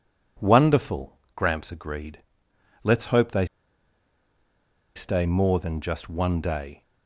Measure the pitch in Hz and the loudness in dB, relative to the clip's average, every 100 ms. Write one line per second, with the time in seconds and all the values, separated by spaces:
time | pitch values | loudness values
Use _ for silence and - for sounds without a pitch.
0 | _ _ _ - 98 117 151 143 - 78 | _ _ _ -6 4 6 6 2 0 -8
1 | 67 _ _ - 92 78 - 80 80 76 | -8 _ _ -2 -2 -2 -6 -12 -8 -8
2 | 76 78 _ _ _ _ _ _ 107 117 | -10 -16 _ _ _ _ _ _ 0 0
3 | - 120 117 98 92 _ _ _ _ _ | 2 0 2 -2 -2 _ _ _ _ _
4 | _ _ _ _ _ _ _ _ _ - | _ _ _ _ _ _ _ _ _ -12
5 | - 92 87 92 95 92 87 80 80 80 | -2 0 2 2 2 2 -2 -6 -6 -8
6 | - 82 90 87 85 76 71 71 _ _ | -8 -4 -2 -2 -2 -6 -8 -18 _ _